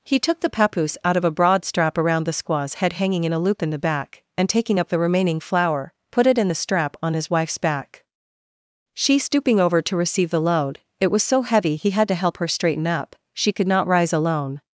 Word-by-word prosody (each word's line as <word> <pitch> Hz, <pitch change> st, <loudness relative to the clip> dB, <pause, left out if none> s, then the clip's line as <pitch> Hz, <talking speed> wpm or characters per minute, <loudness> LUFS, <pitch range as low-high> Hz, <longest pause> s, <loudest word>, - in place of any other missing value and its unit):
He 270 Hz, -2 st, +1 dB
took 335 Hz, +5 st, -1 dB
the 335 Hz, -, 0 dB
papoose 195 Hz, -, 0 dB
out 180 Hz, +1 st, +2 dB
of 180 Hz, -, 0 dB
a 170 Hz, -, +3 dB
broad 175 Hz, +3 st, +3 dB
strap 165 Hz, -3 st, -1 dB
around 165 Hz, 0 st, +1 dB
the 165 Hz, -, -2 dB
squaw's 145 Hz, -3 st, -3 dB
head 180 Hz, -2 st, -1 dB
hanging 190 Hz, -3 st, -1 dB
in 165 Hz, 0 st, -1 dB
a 165 Hz, -, -1 dB
loop 195 Hz, +4 st, -1 dB
in 165 Hz, -, -1 dB
the 155 Hz, -, -4 dB
back 150 Hz, -2 st, -4 dB
and 185 Hz, +1 st, +1 dB
taking 225 Hz, -3 st, +1 dB
up 175 Hz, -, 0 dB
the 170 Hz, -, -1 dB
remaining 170 Hz, -1 st, +1 dB
flour, 165 Hz, -4 st, -1 dB, 0.2 s
put 245 Hz, 0 st, +2 dB
it 260 Hz, -1 st, +5 dB
in 205 Hz, -5 st, +2 dB
the 170 Hz, -, -1 dB
strap 160 Hz, -3 st, -1 dB
on 165 Hz, 0 st, -2 dB
his 160 Hz, 0 st, -4 dB
wife's 160 Hz, -1 st, 0 dB
back, 160 Hz, -, -4 dB, 0.9 s
she 280 Hz, 0 st, +3 dB
stooping 265 Hz, -6 st, +2 dB
over 175 Hz, -2 st, +3 dB
to 185 Hz, +4 st, -3 dB
receive 175 Hz, 0 st, 0 dB
the 165 Hz, -2 st, +1 dB
load. 155 Hz, -4 st, 0 dB, 0.2 s
It 190 Hz, -1 st, +2 dB
was 210 Hz, 0 st, +3 dB
so 260 Hz, 0 st, +2 dB
heavy 215 Hz, -10 st, +1 dB
he 155 Hz, +7 st, -1 dB
had 215 Hz, +2 st, +1 dB
to 190 Hz, -, +1 dB
help 175 Hz, -1 st, -2 dB
her 170 Hz, -, -3 dB
straighten 160 Hz, -1 st, 0 dB
up; 170 Hz, -1 st, -3 dB, 0.2 s
she 210 Hz, -, 0 dB
could 200 Hz, -1 st, -1 dB
not 190 Hz, -1 st, +2 dB
rise 175 Hz, -2 st, +3 dB
alone. 155 Hz, -4 st, -1 dB
175 Hz, 235 wpm, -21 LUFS, 160-195 Hz, 0.9 s, it